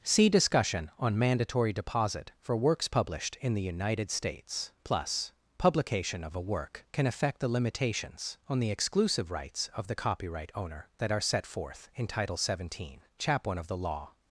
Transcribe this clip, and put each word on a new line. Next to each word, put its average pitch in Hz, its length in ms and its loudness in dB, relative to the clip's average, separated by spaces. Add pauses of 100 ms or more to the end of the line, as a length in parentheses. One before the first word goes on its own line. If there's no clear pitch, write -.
See 214 260 6
discussion 135 680 4
on 110 220 2
"Mandatory 120 540 4
Deposit 104 640 -2
for - 160 -2
Works 135 320 2
Published - 540 0
in 123 120 2
the 104 80 2
United 95 500 -2
States." - 600 -6 (140)
plus - 480 -2 (240)
Publication 117 680 2
of 80 140 -6
a 90 40 -2
work 90 520 -4
can 143 120 2
affect 135 360 0
the 131 80 0
limitations - 880 -2 (100)
on 131 140 0
the 110 100 2
exclusive 123 580 0
rights 76 460 -6
of 101 140 -6
the 110 80 -4
copyright 85 580 -4
owner 82 320 -8 (140)
that 107 120 0
are 107 100 2
set - 260 0
forth - 480 -8
in 120 100 -2
Title 95 320 -2
seventeen, 85 640 -4 (160)
Chap 143 300 0
one 95 100 -2
of 82 100 -6
the 95 100 -4
law. 78 340 -4 (200)